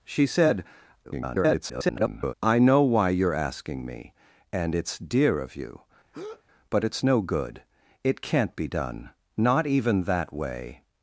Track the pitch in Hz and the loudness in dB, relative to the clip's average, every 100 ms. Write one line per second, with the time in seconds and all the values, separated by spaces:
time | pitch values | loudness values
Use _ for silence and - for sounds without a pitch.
0 | - - 139 - 160 104 - - _ _ | -4 0 2 4 2 2 -6 -20 _ _
1 | - 71 65 62 87 - - - - 58 | -10 -6 -2 0 2 0 -4 -4 -4 -2
2 | - 55 67 - 110 117 123 139 139 113 | -4 -2 -6 -2 2 6 6 6 4 4
3 | 92 92 92 78 71 - - 65 62 58 | 2 2 2 0 -2 -4 -8 -8 -8 -12
4 | 60 _ _ _ _ 95 85 85 - - | -16 _ _ _ _ -2 0 -2 -4 -10
5 | 80 123 143 78 65 71 60 50 _ _ | -2 2 2 0 -4 -10 -12 -12 _ _
6 | _ - 415 - _ _ _ - 110 - | _ -14 -14 -16 _ _ _ -2 -2 0
7 | 131 127 90 82 62 58 _ _ _ _ | 2 2 2 -2 -4 -10 _ _ _ _
8 | 131 135 - 151 104 - 76 82 65 57 | -2 -2 0 0 0 -4 -4 -2 -4 -8
9 | 58 _ _ - 117 135 156 135 117 101 | -14 _ _ 0 2 2 2 2 2 2
10 | 87 90 80 73 71 62 60 - _ _ | 2 -2 -2 -6 -6 -6 -10 -14 _ _